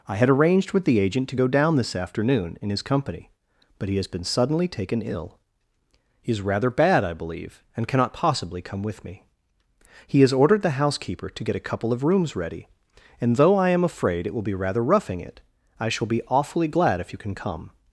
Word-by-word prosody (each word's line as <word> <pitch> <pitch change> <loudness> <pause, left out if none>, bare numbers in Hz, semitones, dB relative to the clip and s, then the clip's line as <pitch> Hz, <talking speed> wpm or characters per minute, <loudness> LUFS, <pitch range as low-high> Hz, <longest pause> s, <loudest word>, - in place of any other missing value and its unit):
I 105 - -5
had 125 +6 +4
arranged 165 +8 +4
with 195 -2 +1
the 120 -9 +4
agent 100 +8 0
to 135 - -8
go 130 0 +2
down 145 +4 +3
this 120 - 0
afternoon 90 +2 -2
in 105 - -5
his 100 0 -2
company, 140 0 -3 0.5
but - - -6
he 100 - -2
has 95 0 -2
been 90 -2 -8
suddenly 155 - +1
taken 115 - -4
ill - - -8 0.9
he - - -3
is 105 -3 -3
rather 100 +5 0
bad, 155 +9 +4
I 85 - -4
believe 80 0 -11
and 115 0 -4
cannot 130 -2 +1
possibly 105 - -2
come 100 +2 -9
with 105 -2 -7
me. 90 +2 -15 0.8
He 140 - +3
has 135 -1 +7
ordered 150 +11 +5
the 165 -7 0
housekeeper 140 -10 -2
to - - -10
get - - -2
a - - -8
couple 115 +1 -3
of 125 +2 -3
rooms 170 - +2
ready, 85 -3 -7 0.5
and 120 -1 +2
though 155 +9 +7
I 185 -2 +3
am 175 0 +3
afraid 90 - -1
it - - -6
will 120 - -4
be 105 0 -4
rather 95 +4 -2
roughing 155 - +1
it, - - -15 0.4
I 110 - -2
shall 115 0 -2
be 115 +1 -1
awfully 145 +5 +1
glad 160 - +2
if - - -10
you 95 - -11
can 100 -2 -8
come." - - -9
125 Hz, 220 wpm, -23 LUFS, 100-150 Hz, 0.9 s, has